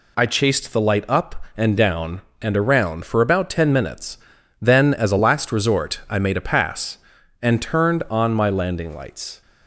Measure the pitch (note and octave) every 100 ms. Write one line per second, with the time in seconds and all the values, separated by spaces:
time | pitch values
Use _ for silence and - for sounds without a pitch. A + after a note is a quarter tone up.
0 | _ - A#2+ - C#3 C3+ - A2+ G#2+ G#2
1 | - C#3+ - - - - A2 G#2 G#2 E2
2 | E2 F2+ - _ A2 G2+ G#2+ C#3 F#2 E2
3 | - A2+ A#2 F3+ F3+ - D#3 C3+ F#2 -
4 | - - _ _ _ _ A2+ C3 C#3+ C#3
5 | G#2+ G2 A2+ D3 - A2 A2 G2 D2 -
6 | - G2+ G2 F#2 - C#3 E2 - - -
7 | _ _ _ _ A#2+ A#2 - D#3+ E3 E3+
8 | - A2 A2+ A2 G#2 F#2+ F2+ F2 E2+ D2+
9 | C#2 - - - _ _